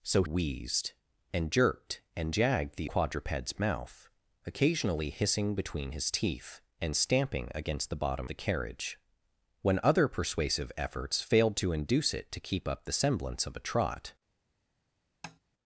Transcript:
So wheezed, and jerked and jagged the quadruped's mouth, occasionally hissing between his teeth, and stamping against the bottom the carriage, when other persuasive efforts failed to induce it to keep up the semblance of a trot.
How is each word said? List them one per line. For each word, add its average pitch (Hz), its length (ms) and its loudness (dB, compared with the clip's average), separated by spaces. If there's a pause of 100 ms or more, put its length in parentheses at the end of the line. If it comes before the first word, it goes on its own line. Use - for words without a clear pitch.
So 95 200 4
wheezed, 76 680 -2 (400)
and 82 180 0
jerked - 500 2 (140)
and 82 180 -2
jagged 104 440 2
the - 120 -4
quadruped's 76 720 -2
mouth, 82 500 -2 (380)
occasionally 90 640 2
hissing 104 440 0
between 73 380 -4
his 76 200 -4
teeth, - 500 -4 (200)
and 80 140 -2
stamping 127 600 0
against 78 340 -4
the 76 80 -4
bottom 65 320 -2
the - 80 -6
carriage, - 640 -4 (640)
when 95 220 4
other 156 240 6
persuasive 76 680 -2
efforts 67 440 -4
failed 113 360 4
to 90 160 0
induce 80 400 0
it - 180 -8
to - 80 -8
keep - 280 -4
up - 180 -4
the - 80 -4
semblance 87 520 0
of 67 120 -8
a - 40 -10
trot. - 540 -2 (1500)